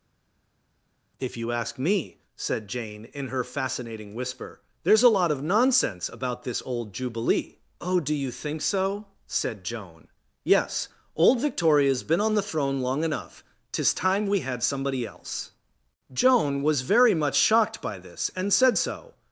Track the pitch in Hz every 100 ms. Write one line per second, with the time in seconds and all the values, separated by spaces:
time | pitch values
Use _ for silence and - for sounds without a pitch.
0 | _ _ _ _ _ _ _ _ _ _
1 | _ _ 127 117 117 120 113 - 147 202
2 | 101 - _ - - 120 101 120 110 104
3 | 113 143 131 127 120 143 131 - 117 110
4 | 104 107 - - 98 - _ _ 175 214
5 | 240 208 175 139 151 208 262 - 123 90
6 | - 117 127 120 131 117 135 123 107 110
7 | 127 113 123 202 - _ _ _ 170 180
8 | 147 151 135 - 147 151 - 190 190 202
9 | 214 _ _ - 131 107 92 117 92 80
10 | 85 _ _ _ 156 185 107 - - _
11 | _ - 180 254 277 - 165 147 139 127
12 | 104 170 220 214 - 160 139 139 127 139
13 | 160 127 85 - _ _ _ - 143 -
14 | 185 196 202 196 131 127 - 135 135 135
15 | 110 87 - - - _ _ _ _ _
16 | _ 131 254 247 147 139 143 139 127 220
17 | 247 170 147 - - 226 214 - 120 95
18 | 90 85 - - 196 - 254 208 - 92
19 | 87 _ _